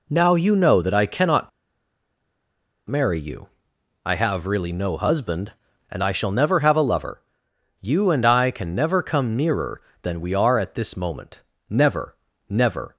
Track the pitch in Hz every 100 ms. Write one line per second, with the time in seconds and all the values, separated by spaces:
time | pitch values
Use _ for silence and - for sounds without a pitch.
0 | _ 151 175 175 185 202 175 101 87 101
1 | 104 - 180 151 - _ _ _ _ _
2 | _ _ _ _ _ _ _ _ - 139
3 | 123 82 73 58 - _ _ _ _ _
4 | 92 87 110 95 87 101 87 87 98 78
5 | - 160 110 82 104 _ _ _ _ 90
6 | 98 95 101 104 151 180 151 151 139 82
7 | - - _ _ _ _ _ _ 98 165
8 | 208 143 117 123 127 - 85 92 156 180
9 | - 151 123 113 165 104 64 55 _ _
10 | 90 85 87 95 113 123 92 - 110 -
11 | 90 71 - - _ _ _ 110 143 82
12 | - _ _ _ _ 101 123 78 55